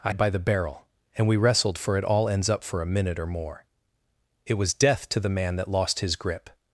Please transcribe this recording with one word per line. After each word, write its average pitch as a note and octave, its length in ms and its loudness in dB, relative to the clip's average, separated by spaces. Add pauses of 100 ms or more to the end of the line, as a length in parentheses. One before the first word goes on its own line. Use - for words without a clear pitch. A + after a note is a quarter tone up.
I A2 80 0
it G2 80 -2
by G#2+ 120 4
the F#2+ 100 -2
barrel, F2+ 460 -2 (300)
and A2 120 2
we A2 100 4
wrestled G#2+ 400 2
for G2+ 180 0
it G2 80 0
all G#2+ 240 2
ends G2 220 0
up G#2+ 140 0
for F2+ 180 -4
a E2+ 80 -4
minute F#2 280 0
or E2 80 -4
more. E2 400 -8 (800)
It A2+ 100 0
was G2 180 0
death - 360 2
to A2+ 100 -2
the G2+ 100 -2
man F#2 260 -2
that F#2 140 -4
lost F#2+ 300 0
his F2 160 -2
grip. - 340 -6 (240)